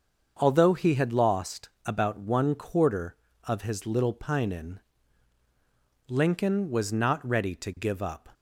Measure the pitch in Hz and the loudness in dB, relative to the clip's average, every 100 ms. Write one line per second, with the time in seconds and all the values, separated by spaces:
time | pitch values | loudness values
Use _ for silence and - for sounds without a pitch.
0 | _ _ _ - 143 139 170 180 175 139 | _ _ _ 2 4 6 4 4 2 2
1 | 131 120 113 95 87 - - _ - 104 | 0 4 2 2 -4 -14 -18 _ -6 -2
2 | 104 104 101 123 139 143 - 170 156 98 | -2 -2 -2 0 0 -2 -2 2 2 2
3 | 87 _ _ _ - 107 107 101 110 113 | -6 _ _ _ -6 -4 -4 -6 -2 0
4 | 123 117 - 147 110 87 80 95 _ _ | 0 -2 -4 -2 -2 -4 -10 -14 _ _
5 | _ _ _ _ _ _ _ _ _ _ | _ _ _ _ _ _ _ _ _ _
6 | - 127 160 175 196 196 185 117 101 110 | -6 0 2 2 0 -2 0 -2 0 0
7 | 120 151 123 120 98 87 - 87 107 95 | 0 -2 -2 -2 -2 -6 -10 -4 -4 -2
8 | 95 78 - _ | -6 -8 -18 _